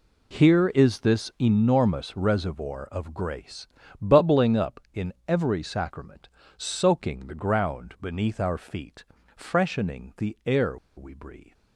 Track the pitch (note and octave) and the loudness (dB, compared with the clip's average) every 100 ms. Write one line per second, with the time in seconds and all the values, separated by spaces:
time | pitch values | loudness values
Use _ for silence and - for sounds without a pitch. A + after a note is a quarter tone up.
0 | _ _ _ - D3+ E3+ F#3 C3+ C3 - | _ _ _ 4 6 6 2 4 4 4
1 | A2+ A2+ - _ B2 G#2 A2+ C3 A#2+ D2 | 0 0 -2 _ 2 4 4 4 2 0
2 | - F#2+ G2 G#2 F2 D2+ C#2+ C2+ C#2 F#2 | -8 -2 0 0 -2 -6 -10 -10 -8 -8
3 | D#2+ D#2 F2 C#2 - - - _ - - | -8 -6 -6 -6 -12 -20 -20 _ -20 -12
4 | G2+ C#3+ E3 C#3+ A#2 A2+ E2 - _ A2 | 4 6 6 4 4 2 -2 -6 _ -8
5 | F2+ - - E3+ D3+ F#2+ D#2 G2+ E2 - | -8 -8 -4 -2 0 -4 -4 -6 -6 -10
6 | - - _ _ - _ - - F#3 F3+ | -18 -20 _ _ -20 _ -10 0 0 2
7 | F2+ C2+ C2 E2 G2 G#2+ F#2 C2 A#1+ - | -4 -8 -12 -6 -2 0 0 -6 -14 -12
8 | F#2+ F2 A2 G#2+ F#2 E2 - F#2+ D2 - | -8 -4 -4 -2 -4 -4 -8 -12 -12 -20
9 | - _ _ _ - E3+ F#3 - F#2 C2 | -20 _ _ _ -2 -2 0 -2 -6 -6
10 | C2 - G#2+ - - C3+ G2+ B1 _ - | -14 -8 -8 -6 -2 0 -2 -6 _ -20
11 | C2+ C2+ C2+ - - _ _ | -20 -18 -20 -20 -20 _ _